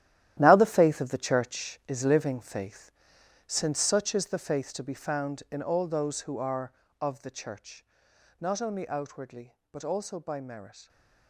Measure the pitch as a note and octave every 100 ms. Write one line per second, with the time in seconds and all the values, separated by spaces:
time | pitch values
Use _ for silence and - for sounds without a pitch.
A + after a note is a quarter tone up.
0 | _ _ _ - D3 G3 G#3+ - D#3+ D3
1 | C#3 C3 - B2+ A#2+ - - - - C3
2 | C3+ D3+ C#3+ B2+ - G#2+ G2 - - _
3 | _ _ _ _ - - D#3+ C#3+ - G3+
4 | - G3+ - F#3 - C#3+ C3 - C3+ C3
5 | - D3 C#3+ C#3 - C#3+ - F3 F3+ D#3
6 | D3 C#3+ - C3+ C3 C3 B2+ _ _ _
7 | D3 C3 C3 - - G2+ - - _ _
8 | _ _ _ _ E3+ G3+ A3+ G3+ F3+ D3
9 | C#3+ - C3 A#2+ B2 _ _ C#3+ C#3+ F#3+
10 | G3+ F3+ D#3 C#3+ C3 A2+ G2 - - _
11 | _ _